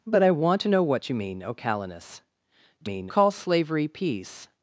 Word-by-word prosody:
But 210 -3 +4
I 185 - +7
want 175 +4 +2
to - - -3
know 190 -2 +5
what 140 -6 -1
you 130 - -2
mean, 95 -3 -7
O 120 - -7
Calenus? 100 -7 -7 0.6
Do - - -8
mean 95 -2 -8
call 200 - +4
slavery 165 -5 0
peace? 145 - -7
150 Hz, 195 wpm, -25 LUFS, -, 0.6 s, I